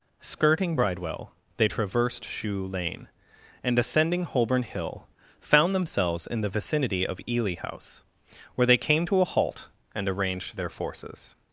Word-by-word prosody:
Skirting 160 +2 +2
Bridewell, 90 - -2 0.3
they 110 - +5
traversed 115 +3 0
Shoe 100 -3 -4
Lane, 95 -3 -5 0.5
and 120 -1 +2
ascending 165 +8 +2
Holborn 125 -3 +1
Hill, 115 - -7 0.3
found 170 +6 +5
themselves 90 - 0
in 115 -2 -3
the 105 - 0
vicinity 105 - 0
of 95 - -6
Ely 120 -6 0
House, - - -10 0.5
where 125 -1 +3
they 125 0 +9
came 155 +6 +2
to 185 +2 +2
a 185 - +5
halt, - - -1 0.3
and 100 -2 -2
arranged 95 -1 -2
their - - -4
forces. - - -8
120 Hz, 145 wpm, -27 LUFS, 95-150 Hz, 0.5 s, they